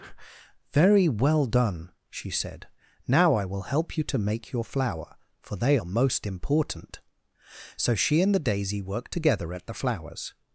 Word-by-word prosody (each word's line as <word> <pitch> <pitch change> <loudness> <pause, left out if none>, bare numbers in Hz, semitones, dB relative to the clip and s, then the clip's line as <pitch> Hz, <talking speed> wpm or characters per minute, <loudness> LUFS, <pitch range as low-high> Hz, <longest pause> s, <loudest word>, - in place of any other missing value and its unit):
"Very 190 +4 +6
well 145 +3 +2
done," 105 -8 0 0.2
she - - -8
said. - - -4 0.4
"Now 160 +3 +5
I 100 - -1
will 95 +1 -5
help 160 - -2
you 155 - +1
to - - -1
make 110 +2 -3
your 120 -3 -2
flower, 115 - -4 0.3
for - - -8
they 135 +9 +3
are 115 - 0
most 115 +5 +1
important." 100 - -3 0.8
So 120 - +2
she 150 - +3
and 200 +2 +3
the - - +4
daisy 100 - -2
worked 100 +5 -6
together 115 - 0
at 90 0 -9
the 115 - -8
flowers. 85 -11 -5
115 Hz, 165 wpm, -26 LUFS, 100-145 Hz, 0.8 s, Very